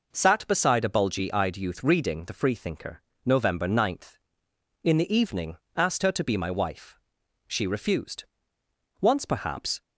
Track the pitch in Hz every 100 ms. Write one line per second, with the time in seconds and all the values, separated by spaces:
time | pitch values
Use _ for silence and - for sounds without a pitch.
0 | _ - 190 214 - 202 - 120 110 107
1 | 98 - 95 104 95 92 95 - 131 180
2 | 87 80 87 - 139 117 87 78 - 82
3 | _ _ 123 131 110 87 90 113 104 90
4 | - _ _ _ _ _ _ _ 165 160
5 | - 220 233 92 80 80 _ - 180 -
6 | 190 - 151 101 85 92 85 - - _
7 | _ _ _ _ _ - 98 101 - 175
8 | - - - _ _ _ _ _ _ _
9 | 202 277 - 113 82 71 - - _